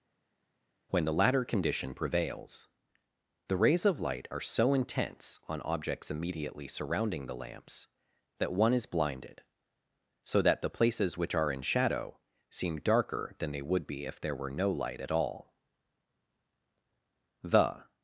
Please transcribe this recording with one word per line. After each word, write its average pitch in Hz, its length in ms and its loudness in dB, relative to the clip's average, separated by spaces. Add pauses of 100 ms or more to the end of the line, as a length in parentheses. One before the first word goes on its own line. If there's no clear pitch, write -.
(880)
When 87 140 4
the 78 100 0
latter 120 300 4
condition 76 500 -2
prevails 69 720 -4 (800)
the 95 100 0
rays 139 300 4
of 165 140 2
light 65 320 -2
are 73 80 -6
so 131 340 2
intense - 640 -2 (100)
on 78 140 -2
objects 78 480 -4
immediately 78 560 -4
surrounding 78 600 -2
the 64 80 -6
lamps 58 520 -10 (500)
that 90 140 0
one 107 200 4
is 123 140 2
blinded; 73 560 -2 (840)
so - 180 4
that 85 200 4
the 82 80 0
places 107 460 2
which 85 160 -2
are 78 200 2
in 67 100 -4
shadow 71 560 -2 (320)
seem 80 300 -2
darker 107 580 0
than 76 140 -4
they 71 100 -4
would 82 240 0
be 69 180 -8
if 67 160 -8
there 76 140 -2
were 67 160 -6
no 92 220 0
light 64 280 -4
at 69 120 -4
all. 73 420 -2 (1900)
The 85 400 4 (200)